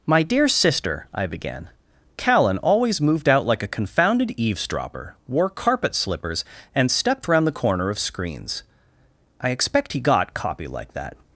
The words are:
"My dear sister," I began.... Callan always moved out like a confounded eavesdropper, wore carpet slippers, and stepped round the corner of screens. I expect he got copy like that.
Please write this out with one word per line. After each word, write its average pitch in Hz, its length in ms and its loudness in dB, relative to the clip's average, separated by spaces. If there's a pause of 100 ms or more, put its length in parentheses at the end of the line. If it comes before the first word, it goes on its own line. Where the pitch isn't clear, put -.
"My 160 180 4
dear 247 240 2
sister," - 640 0
I 95 140 -2
began.... 69 420 -8 (480)
Callan 131 420 2
always 214 420 0
moved 151 260 2
out 135 180 4
like 110 180 2
a 104 40 -4
confounded 202 720 0
eavesdropper, 85 800 -4 (120)
wore 160 220 0
carpet - 460 0
slippers, 82 480 -4 (320)
and 127 160 4
stepped - 360 -2
round 160 200 4
the 156 40 2
corner 95 380 0
of 104 80 -4
screens. 80 680 -8 (760)
I 127 100 -2
expect - 440 -2
he 147 60 -2
got 120 340 2
copy 80 340 -6
like 64 260 -10
that. 69 240 -10 (180)